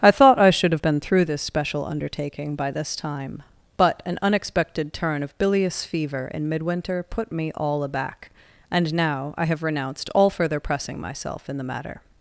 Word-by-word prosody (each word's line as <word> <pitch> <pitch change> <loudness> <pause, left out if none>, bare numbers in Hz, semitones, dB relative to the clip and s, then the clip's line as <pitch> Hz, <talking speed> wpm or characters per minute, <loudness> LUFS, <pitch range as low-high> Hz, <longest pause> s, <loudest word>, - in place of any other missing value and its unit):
I 205 - +12
thought 260 +4 +9
I 195 -1 +10
should 185 -1 +4
have 160 -3 0
been 150 -1 +2
through 185 +3 +4
this 150 -3 -3
special 150 -1 -2
undertaking 145 -1 -5
by 140 -1 -2
this 155 +2 -4
time, 145 -1 -7 0.3
but 180 -3 +4
an 175 0 -4
unexpected 170 -6 0
turn 150 -4 -2
of 140 - -14
bilious 195 -3 +2
fever 145 -6 -4
in 150 - -4
midwinter 175 +3 -3
put 225 +1 -6
me 160 -1 -3
all 145 -1 -1
aback, 135 -1 -5 0.4
and 170 -3 +2
now 150 -4 -1
I 170 - 0
have 165 -1 0
renounced 145 -3 -3
all 195 0 +7
further 160 -5 -1
pressing 145 -2 -5
myself - - -8
in 140 - -5
the 135 - -6
matter." 130 - -8
155 Hz, 185 wpm, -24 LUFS, 145-175 Hz, 0.4 s, I